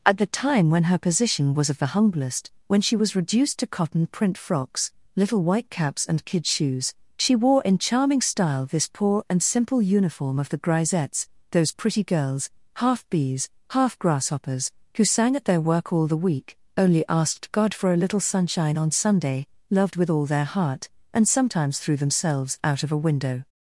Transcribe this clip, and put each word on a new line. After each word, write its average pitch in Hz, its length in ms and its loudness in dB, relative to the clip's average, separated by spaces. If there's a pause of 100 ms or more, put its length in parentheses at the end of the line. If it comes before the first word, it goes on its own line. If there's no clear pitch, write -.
At 202 140 4
the 208 80 2
time 226 460 2
when 165 140 2
her 175 120 2
position 165 560 0
was 143 160 0
of 143 80 -4
the 135 160 -2
humblest, 170 600 0 (160)
when 202 120 2
she 214 160 0
was 208 220 0
reduced 214 420 0
to 240 80 -2
cotton 165 400 -2
print 190 300 -2
frocks, - 560 -4 (240)
little 196 260 0
white 190 260 0
caps - 360 -4
and 160 180 -2
kid 175 240 -4
shoes, 131 460 -2 (240)
she - 180 2
wore 254 280 4
in 190 160 2
charming 269 420 0
style 143 440 0
this 151 240 -2
poor 202 400 0
and 180 140 0
simple 240 380 0
uniform 180 580 0
of 143 80 -2
the 156 100 -4
grisettes, 165 720 -2 (240)
those 165 220 2
pretty 214 320 -2
girls, 139 440 -2 (260)
half 247 340 -2
bees, 135 400 -2 (220)
half 254 280 0
grasshoppers, 135 720 -2 (240)
who 220 80 2
sang 233 320 2
at 285 80 -4
their 180 160 2
work 165 320 0
all 160 160 2
the 160 160 0
week, 160 340 -4 (200)
only 180 320 4
asked - 420 -2
God 214 240 0
for 190 160 0
a 175 60 2
little 190 240 0
sunshine 165 560 0
on 156 140 0
Sunday, 147 560 0 (220)
loved 196 280 0
with 175 120 0
all 151 160 2
their 143 200 0
heart, 143 420 -4 (260)
and 220 140 2
sometimes 175 500 0
threw 151 200 -2
themselves 143 680 -2
out 147 220 -2
of 147 80 -4
a 156 40 0
window. 139 460 -2 (200)